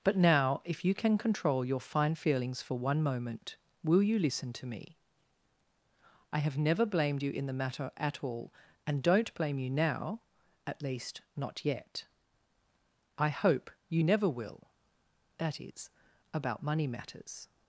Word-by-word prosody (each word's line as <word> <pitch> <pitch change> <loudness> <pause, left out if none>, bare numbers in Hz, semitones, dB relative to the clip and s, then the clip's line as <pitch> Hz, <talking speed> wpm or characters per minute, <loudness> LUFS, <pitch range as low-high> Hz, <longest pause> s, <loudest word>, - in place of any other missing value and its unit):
But 195 +1 +3
now, 145 -7 +6
if 170 0 -5
you 190 +2 +3
can 215 0 +3
control 160 - +1
your 130 +1 -1
fine 150 +4 +1
feelings 130 -5 0
for 130 - -4
one 140 +5 +1
moment, 120 -5 -4 0.3
will 170 +4 +6
you 215 +2 +4
listen 140 - 0
to 125 - -10
me? 115 -5 -10 1.4
I 150 - +1
have 150 -2 -1
never 160 +9 +4
blamed 150 -9 +1
you 140 0 -1
in 135 - -4
the 130 0 -4
matter 130 +1 -3
at 150 -1 -3
all, 120 -3 -6 0.3
and 145 -3 -1
don't 195 +6 +5
blame 145 -4 -2
you 130 0 -3
now 160 - 0 0.4
at - - -7
least 130 -3 -5 0.2
not - - -6
yet." - - -3 1.1
"I 150 0 +3
hope 150 -2 +2 0.2
you 165 0 +3
never 200 +5 +5
will 120 - -6 0.7
that 160 -3 -3
is - - -11 0.4
about 125 -8 -3
money 150 0 0
matters." 120 -2 -10
150 Hz, 155 wpm, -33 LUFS, 130-165 Hz, 1.4 s, now